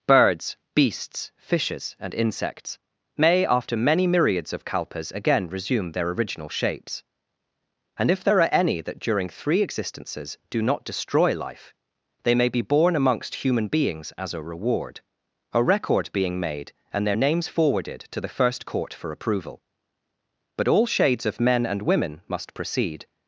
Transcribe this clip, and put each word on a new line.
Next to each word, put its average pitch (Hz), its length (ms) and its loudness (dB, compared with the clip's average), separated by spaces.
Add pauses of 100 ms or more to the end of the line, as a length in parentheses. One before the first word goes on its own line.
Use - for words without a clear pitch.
Birds, 113 500 4 (160)
beasts, - 640 -2
fishes - 600 -4
and 95 140 -8
insects, - 680 -2 (380)
may 175 280 4
after 123 320 0
many 156 300 2
myriads 123 440 2
of 87 140 -6
kalpas 85 460 -4
again 107 360 0
resume 95 440 -2
their 87 180 -2
original 90 400 -4
shapes; - 540 -6 (920)
and 117 120 2
if 190 140 0
there 202 180 4
are 165 100 4
any 147 300 2
that - 180 -8
during 101 300 0
three 165 320 -2
existences - 800 -8 (100)
do 110 140 0
not 117 220 0
destroy 147 500 0
life, 67 400 -10 (480)
they 120 100 2
may 123 160 4
be 120 140 0
born 160 320 4
amongst 135 480 0
human 120 240 2
beings 98 500 -2
as 92 160 -6
a 82 80 -6
reward, 85 600 -4 (520)
a 120 100 4
record 139 480 2
being 92 280 0
made 76 320 -4 (200)
and 104 140 0
their 101 100 2
names 143 360 2
forwarded 98 520 0 (100)
to 104 100 -6
the 113 80 -6
First - 360 0
Court - 280 -4
for - 180 -8
approval. 82 500 -4 (960)
But 104 140 0
all 196 180 4
shades 131 400 2
of 104 140 -2
men 120 260 2
and 98 160 -4
women 110 460 0
must - 260 -6
proceed 87 540 -4 (200)